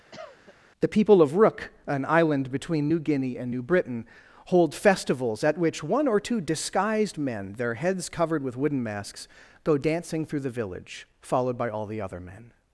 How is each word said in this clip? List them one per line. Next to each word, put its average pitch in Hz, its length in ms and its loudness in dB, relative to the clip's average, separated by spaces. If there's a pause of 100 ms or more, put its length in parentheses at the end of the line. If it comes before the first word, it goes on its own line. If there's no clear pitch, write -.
(800)
The 160 80 0
people 208 340 6
of 143 120 4
Rook, 196 360 4 (160)
an 139 180 -2
island 147 460 2
between 147 380 -2
New 160 140 2
Guinea 135 380 -2
and 123 140 -6
New 123 120 -4
Britain, 127 440 0 (400)
hold 170 280 4
festivals 131 720 0
at 151 140 2
which 160 260 -2
one 254 240 0
or 208 120 2
two 233 200 -2
disguised 202 800 -2
men, 107 360 -4
their 117 200 -2
heads 170 360 -4
covered 160 320 -2
with 127 140 -6
wooden 139 260 0
masks, 104 460 -8 (360)
go 151 140 2
dancing 160 480 -2
through 147 140 -4
the 135 100 -6
village, 98 560 -8 (160)
followed 127 360 -2
by 120 120 -2
all 107 160 -6
the 107 140 -8
other 95 200 -8
men. 98 320 -18 (220)